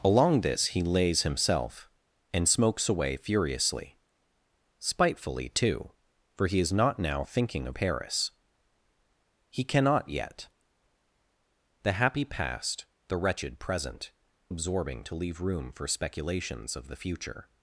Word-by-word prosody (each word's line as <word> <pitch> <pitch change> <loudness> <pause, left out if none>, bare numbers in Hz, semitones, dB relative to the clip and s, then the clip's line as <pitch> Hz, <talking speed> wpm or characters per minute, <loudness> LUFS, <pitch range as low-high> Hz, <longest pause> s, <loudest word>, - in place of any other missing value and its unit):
Along 110 - +7
this - - +3
he 90 - -1
lays 85 -1 +4
himself, 70 -4 0 0.4
and 85 -1 +4
smokes 110 -3 +5
away 65 -1 0
furiously. 75 - 0 0.8
Spitefully, 65 -1 0
too; - - +1 0.4
for - - +1
he 100 - +1
is 90 +1 +2
not 115 +8 +4
now 75 -7 -1
thinking 115 - -2
of 65 +1 -10
Paris. 65 - -1 1.2
He 130 - -2
cannot 140 +2 +3
yet. - - -7 1.3
The 100 - +2
happy 130 +7 +2
past, 60 - -4 0.2
the 95 - -1
wretched 90 -9 -2
present, - - -5 0.4
absorbing 85 -6 -3
to 80 - -9
leave 85 0 -6
room 90 -9 -4
for 70 +1 -9
speculations 85 +6 -3
of - - -12
the - - -11
future. 90 -3 -8
90 Hz, 125 wpm, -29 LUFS, 70-100 Hz, 1.3 s, Along